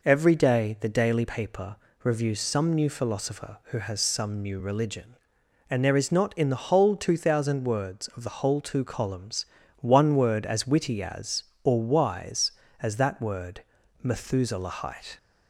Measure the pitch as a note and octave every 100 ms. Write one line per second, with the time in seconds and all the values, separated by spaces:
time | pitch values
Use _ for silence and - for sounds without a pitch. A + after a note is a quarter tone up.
0 | D3+ C#3+ E3 D#3+ C#3 A#2+ A2 A2 A2 G#2+
1 | A#2 A#2 A#2 - G#2 - F#2+ G#2+ _ _
2 | B2 A2+ A2+ G#2+ - C#3+ E3 D#3+ D3 -
3 | B2 G2+ - G#2+ - - - B2 G2+ G#2
4 | - - G#2+ G#2 G2+ F#2+ F#2+ G#2 A2+ G#2+
5 | - - _ _ _ _ _ B2+ C3+ C#3
6 | C3+ F3 G3+ - C#3 C3 - F#3 G3+ G3+
7 | - E3 E3 D3+ C#3+ C#3 B2+ A2 F#2+ G2
8 | - - A#2 - C3+ C#3+ - C#3+ B2+ -
9 | G#2 F#2 G2+ - - _ _ _ A#2+ C3
10 | D3+ C#3+ A#2+ G#2+ G#2 A2 B2+ D#3 - G#2+
11 | F2 - - - - _ C#3 A#2+ A2+ D3+
12 | B2+ F2+ E2 - - _ _ _ A2+ G#2+
13 | C3+ - A2 F#2+ F2+ - _ _ _ _
14 | B2+ A2+ - C3 A#2+ F#2+ F2+ - - -
15 | - - _ _